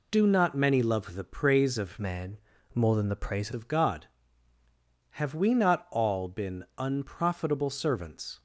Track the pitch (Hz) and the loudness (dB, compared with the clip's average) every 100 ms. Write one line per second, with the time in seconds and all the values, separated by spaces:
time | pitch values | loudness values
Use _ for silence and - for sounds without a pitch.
0 | _ 214 208 190 175 139 139 135 117 110 | _ 2 4 4 2 2 4 4 4 0
1 | 95 90 95 - 143 139 135 117 95 - | -2 -10 -10 -2 2 4 2 0 -6 -6
2 | 98 90 92 107 _ _ _ 120 113 110 | -6 -6 -8 -12 _ _ _ 0 2 2
3 | 101 101 - 101 101 117 110 156 147 78 | 0 -4 -4 -4 -4 -8 -4 0 0 -2
4 | - _ _ _ _ _ _ _ _ _ | -14 _ _ _ _ _ _ _ _ _
5 | _ - 147 156 208 247 190 175 - 117 | _ -8 -6 0 2 4 4 2 0 0
6 | 113 95 92 92 98 92 - - 131 139 | 0 0 -4 -6 -6 -6 -12 -8 -4 -4
7 | 135 - 170 170 156 143 139 - 156 113 | -6 -4 -2 -2 -2 -2 -2 -2 -2 -2
8 | 82 - - - | -6 -12 -16 -14